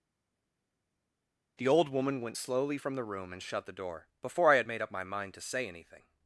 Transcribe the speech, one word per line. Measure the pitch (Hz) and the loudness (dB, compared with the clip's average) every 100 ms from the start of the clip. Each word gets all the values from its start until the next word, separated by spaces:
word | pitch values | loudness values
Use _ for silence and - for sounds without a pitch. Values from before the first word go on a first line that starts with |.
| _ _ _ _ _ _ _ _ _ _ _ _ _ _ _ - | _ _ _ _ _ _ _ _ _ _ _ _ _ _ _ -2
The | 127 | 4
old | 156 151 | 6 4
woman | 135 135 139 | 0 0 -2
went | 117 - | -6 -8
slowly | - 127 143 | -2 0 0
from | 143 143 | -4 -4
the | 135 | -6
room | 110 98 90 | -6 -8 -8
and | 90 | -12
shut | - 107 98 | -6 -6 -8
the | 92 | -8
door, | 92 82 _ _ | -8 -8 _ _
before | 127 - 165 | -6 4 8
I | 135 | 8
had | 117 | 4
made | 113 | -4
up | 110 | -4
my | 95 | -6
mind | 92 101 98 90 | -6 -6 -8 -10
to | |
say | - 127 117 | -6 -6 -6
anything. | 85 - 80 _ _ | -10 -18 -20 _ _